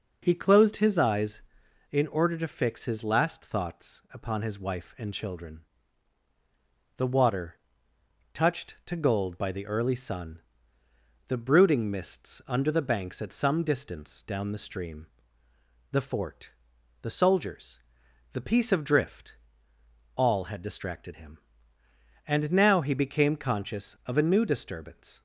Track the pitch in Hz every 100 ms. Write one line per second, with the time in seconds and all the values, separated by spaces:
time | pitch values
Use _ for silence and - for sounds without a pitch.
0 | _ _ - 170 - 202 214 214 214 180
1 | 120 104 107 - - _ _ _ _ 143
2 | 147 151 170 165 160 - 123 - - 110
3 | 110 113 156 - - 104 87 - - -
4 | _ - 117 107 110 101 95 92 - -
5 | 107 - 104 87 82 80 _ _ _ _
6 | _ _ _ _ _ _ _ _ _ -
7 | 127 131 123 98 85 - _ _ _ _
8 | _ _ _ - 165 - - - - 175
9 | 147 107 95 90 98 95 101 107 123 127
10 | - 90 82 82 _ _ _ _ _ _
11 | _ _ _ 123 117 156 190 135 107 98
12 | - - - - - 127 135 156 127 110
13 | 90 - 101 - 139 160 156 127 - 82
14 | 76 - - 98 101 104 - 101 87 78
15 | 80 _ _ _ _ _ _ _ _ 139
16 | - 113 82 - - _ _ _ _ _
17 | 117 - 185 190 107 78 - - _ _
18 | _ _ _ 131 - 240 233 180 143 147
19 | 87 - - - _ _ _ _ _ _
20 | _ - 127 101 90 101 98 - 95 85
21 | - 85 78 78 _ _ _ _ _ _
22 | _ _ - 151 147 185 208 190 139 135
23 | 135 - 147 151 131 104 98 104 - -
24 | - 127 156 196 214 139 - 82 78 -
25 | - -